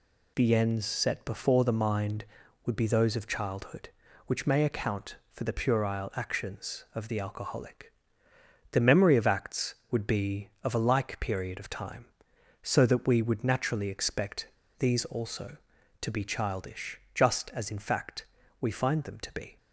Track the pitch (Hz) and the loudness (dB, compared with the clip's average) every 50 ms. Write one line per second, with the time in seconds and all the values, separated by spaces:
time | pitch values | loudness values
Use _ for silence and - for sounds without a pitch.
0 | _ _ _ _ _ _ _ - 123 113 117 110 113 113 113 113 107 - - - | _ _ _ _ _ _ _ 2 4 6 6 4 4 2 2 0 -2 -4 -4 -2
1 | - 123 117 - _ - 110 - - - 127 127 123 123 110 110 110 107 104 104 | -2 -2 -2 -2 _ -8 -8 0 2 4 4 4 4 2 2 2 2 0 2 0
2 | 104 104 107 107 - - - - - - _ _ _ - 110 110 117 104 113 113 | 0 -2 -4 -6 -8 -12 -20 -20 -20 -20 _ _ _ -4 -2 0 0 2 4 4
3 | 113 113 104 117 98 - - - 107 98 95 98 - - - - - - _ _ | 4 2 2 -2 -4 -4 -6 -4 -4 -6 -6 -8 -10 -12 -14 -16 -16 -18 _ _
4 | _ - - - _ - 131 - - 151 139 147 151 143 - - - 113 104 98 | _ -20 -20 -20 _ -4 -4 -2 2 2 2 4 2 2 0 -2 -2 -2 -2 -2
5 | - - - - _ _ _ - 117 113 104 - - 135 117 110 107 101 98 98 | -6 -12 -18 -18 _ _ _ -6 -4 -4 -4 -2 2 2 2 2 2 0 -2 -4
6 | 98 98 - 123 - - - - - 95 95 - - - - - - _ _ 120 | -6 -6 -6 -8 -6 -4 -4 -4 -4 -6 -10 -10 -10 -10 -10 -12 -14 _ _ -8
7 | 107 110 117 104 98 95 - - 101 - - 117 - - - _ - - _ _ | -6 -4 -4 -4 -4 -6 -8 -10 -8 -8 -8 -8 -10 -12 -16 _ -20 -20 _ _
8 | _ _ _ _ _ _ _ - - _ _ _ _ - - 127 120 123 139 180 | _ _ _ _ _ _ _ -20 -20 _ _ _ _ 0 2 4 6 8 8 8
9 | 196 180 143 117 104 113 98 98 - - - - - - - _ _ _ - 113 | 8 8 6 6 6 2 2 2 -4 -10 -8 -8 -8 -8 -10 _ _ _ -2 -2
10 | 101 104 110 104 101 101 98 101 101 - _ _ - 127 - 117 113 120 127 135 | 0 2 0 0 2 -2 -4 -6 -8 -12 _ _ -6 -2 0 2 2 4 2 2
11 | 135 - - - - - 107 95 92 92 92 - 95 - - - 104 95 90 - | 0 -4 -6 -6 -4 -2 -2 -2 -4 -6 -8 -10 -10 -12 -10 -8 -8 -10 -10 -14
12 | - _ _ _ _ _ _ _ _ _ _ _ - - - 147 131 110 127 117 | -18 _ _ _ _ _ _ _ _ _ _ _ -8 2 4 6 6 6 6 2
13 | - 135 123 117 110 117 113 101 - 127 127 - - - 123 104 101 101 95 - | 4 4 4 4 4 2 -2 0 0 0 0 0 -2 -4 -2 -2 -4 -6 -4 -4
14 | - - - - 101 98 - - - - _ _ _ _ _ _ 135 127 123 120 | -6 -4 -2 -4 -4 -4 -6 -12 -12 -12 _ _ _ _ _ _ 0 2 2 0
15 | - - - 117 113 - - - - - 151 - _ _ _ _ _ _ _ _ | -2 -4 -6 -6 -6 -6 -8 -12 -12 -12 -14 -18 _ _ _ _ _ _ _ _
16 | - - 110 110 101 - - - 110 101 95 95 - - - - - - - - | -8 -4 -4 -4 -4 -4 -4 -2 -2 -2 -2 -4 -8 -10 -12 -12 -12 -12 -14 -16
17 | _ _ _ - 170 120 - - - - - 139 107 - 113 98 - - 117 - | _ _ _ 4 4 4 4 0 -6 -8 -8 -8 -6 -6 -8 -10 -2 -2 -4 -2
18 | - - _ - - _ _ _ _ _ _ _ - 117 104 - - 131 156 160 | -4 -10 _ -16 -16 _ _ _ _ _ _ _ -4 -4 -2 0 0 0 0 0
19 | 139 - 98 107 - - - - - - - _ _ _ | -4 -6 -10 -12 -14 -12 -10 -12 -12 -12 -18 _ _ _